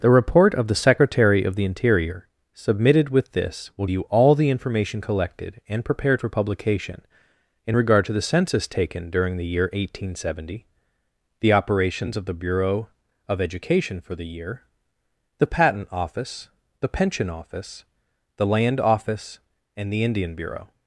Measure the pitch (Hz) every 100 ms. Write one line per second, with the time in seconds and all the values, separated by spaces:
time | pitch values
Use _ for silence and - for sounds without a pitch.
0 | 120 123 - 175 196 135 110 104 135 127
1 | 139 - 107 101 98 98 95 95 123 98
2 | 82 90 _ _ _ - - 101 120 151
3 | 147 131 - 90 90 - - - 98 92
4 | - 107 135 147 147 131 131 110 101 107
5 | 95 101 85 - 92 - - 107 - -
6 | 139 131 113 - 101 98 - 104 - 87
7 | _ _ _ _ _ _ - 117 113 104
8 | 101 104 - 165 185 107 - - 90 90
9 | 85 90 92 90 87 87 92 101 95 -
10 | 98 87 85 80 80 98 _ _ _ _
11 | _ _ _ _ 110 104 - 98 92 -
12 | 101 107 92 85 90 92 95 101 113 _
13 | _ _ - 95 90 90 - 180 - 92
14 | - 85 80 82 85 123 _ _ _ _
15 | _ _ _ _ 151 - 160 104 92 90
16 | 87 - 123 - - _ _ _ - -
17 | 190 - 95 82 - 92 - - _ _
18 | _ _ _ _ 101 107 117 135 113 110
19 | - 107 - - _ _ _ - 101 107
20 | 117 104 87 80 82 - - _